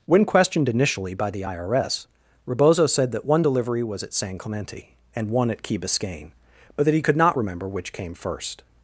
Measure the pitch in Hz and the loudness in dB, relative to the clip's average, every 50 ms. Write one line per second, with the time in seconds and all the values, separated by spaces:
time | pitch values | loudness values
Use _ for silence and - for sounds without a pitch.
0 | _ - 156 196 208 - - 185 185 - - 165 143 123 113 117 139 139 - 98 | _ 4 6 6 6 6 6 4 4 4 2 0 0 2 2 2 2 2 0 -4
1 | 98 92 95 95 107 104 98 98 95 95 92 85 87 92 117 135 107 - - - | -6 -8 -6 -4 -4 -4 -4 -6 -8 -6 -6 -6 -4 0 0 0 0 -2 -6 -8
2 | - _ _ _ _ _ _ _ _ - 123 117 139 156 165 170 160 135 - - | -10 _ _ _ _ _ _ _ _ -6 2 4 6 6 6 6 4 2 2 0
3 | 131 120 113 107 - 127 151 160 165 147 131 127 113 123 120 120 120 110 101 95 | 0 0 -2 -6 0 2 2 4 4 2 2 0 0 0 -2 -2 -2 -4 -4 -8
4 | - - - - - 95 95 92 - 110 107 107 98 - - - - _ _ _ | -8 -8 -6 -6 -6 -6 -8 -8 -8 -8 -6 -6 -8 -10 -12 -16 -16 _ _ _
5 | _ _ _ 120 110 104 113 127 123 117 107 - - - 113 92 90 92 - - | _ _ _ -6 -4 0 0 0 2 0 -2 -4 -4 -4 -4 -4 -2 -4 -4 -4
6 | - 95 90 76 73 80 _ _ _ _ _ _ - _ _ - 147 151 151 160 | -4 -6 -8 -10 -12 -16 _ _ _ _ _ _ -20 _ _ 2 2 4 2 2
7 | 139 - 147 160 165 175 - 135 110 95 87 87 98 95 98 92 90 - - - | 2 2 2 4 4 4 2 0 -2 -2 -4 -6 -8 -6 -6 -6 -8 -8 -10 -10
8 | - 85 87 - - 92 78 - - - - - _ _ _ _ | -10 -10 -12 -8 -6 -6 -6 -6 -10 -12 -12 -14 _ _ _ _